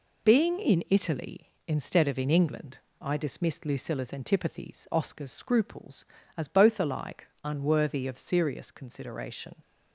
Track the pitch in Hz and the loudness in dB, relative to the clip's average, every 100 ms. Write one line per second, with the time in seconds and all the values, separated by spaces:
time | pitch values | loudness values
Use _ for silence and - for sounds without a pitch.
0 | _ _ 214 254 339 349 311 170 - 196 | _ _ 6 6 4 0 2 2 4 0
1 | - 135 - - _ _ - 151 - 175 | 2 -4 -6 -12 _ _ -2 -2 2 2
2 | 143 127 131 170 165 135 131 - _ _ | 4 0 2 4 4 0 -12 -18 _ _
3 | 143 143 151 - 170 - 151 139 - 139 | -6 -4 -4 -2 -4 -2 -4 -4 -2 -4
4 | 123 139 - 190 156 - - - - 160 | -4 -6 -2 0 0 -6 -12 -14 -4 -2
5 | - - 139 - - 240 208 - - - | -2 -8 -10 -12 0 0 0 -8 -8 -10
6 | - - _ - - 196 220 226 156 131 | -10 -20 _ -8 2 6 6 6 -2 -2
7 | - - - _ 147 147 139 156 147 139 | -8 -12 -20 _ -6 -2 2 2 2 -2
8 | 131 123 - 175 160 120 - - 127 - | -4 -6 -2 0 0 -4 -10 -12 -14 -10
9 | 127 120 117 - - - _ _ _ | -10 -8 -8 -10 -12 -16 _ _ _